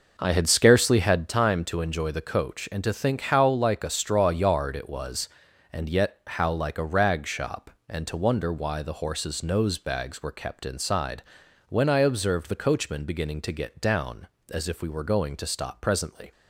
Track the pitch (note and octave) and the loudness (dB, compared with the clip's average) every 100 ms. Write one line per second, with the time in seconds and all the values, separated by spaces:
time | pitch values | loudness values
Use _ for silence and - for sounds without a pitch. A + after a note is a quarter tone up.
0 | _ - F#2 F2 E2+ - - A#2+ - A#2+ | _ -4 2 2 4 8 8 8 6 4
1 | G2+ F2+ D#2+ A#2 A2+ F2+ E2+ E2+ D#2+ D#2+ | 4 2 2 2 2 2 -2 -2 -2 -2
2 | D#2 D2 - - C#2 - - G2+ G#2+ G2+ | -2 -4 -2 -2 -2 -8 -8 -4 -4 -2
3 | C#3 C3+ - C#3 C3+ C3 A#2 G#2+ E2+ - | -2 -2 0 4 4 4 0 0 -2 -4
4 | - G#2 F#2 E2+ G2 E2 C#2 C#2 - C#2 | 0 4 4 4 2 2 -2 -6 -8 -8
5 | C2 B1+ - - _ _ _ E2 D#2+ F2+ | -6 -8 -8 -12 _ _ _ -6 0 2
6 | G2+ _ - - E2 E2 D2+ D#2 D#2+ F#2+ | 0 _ -12 -2 -2 0 -4 -4 -2 2
7 | G2+ E2+ D2 - - - - _ - E2+ | 4 2 -4 -6 -6 -8 -14 _ -10 -8
8 | D#2+ E2 G#2 A#2+ E2+ E2 D2+ D2+ D2+ D#2 | -6 0 0 2 -2 -4 -4 -4 -6 -6
9 | D#2 D#2 D#2 D2+ D#2+ G2 G#2+ F2+ - C2 | -6 -6 -6 -6 0 2 2 -2 -6 -6
10 | B1+ - D2+ - - - - C2+ - F#2+ | -6 -8 -10 -8 -10 -8 -10 -8 -2 -2
11 | C2+ B1 - - - _ _ G2+ D3 C#3 | -2 -8 -14 -20 -20 _ _ 0 4 4
12 | C#3 A#2+ G2 F2 - G2+ - D3 - D2 | 4 2 0 0 -2 -2 0 0 -2 -6
13 | D2+ E2 D2+ D2+ - D2+ B1+ - G#2+ G#2 | -4 -4 -4 -4 -6 -6 -8 -2 0 0
14 | C2 A1 - _ - E2 E2 E2 E2+ D#2 | -2 -10 -18 _ -8 -6 -4 -6 -6 -6
15 | D2+ G#2 D2 C#2+ - - C2 - - G2 | 0 0 0 -6 -6 -6 -6 -4 0 0
16 | D#2+ - - _ | -2 -12 -20 _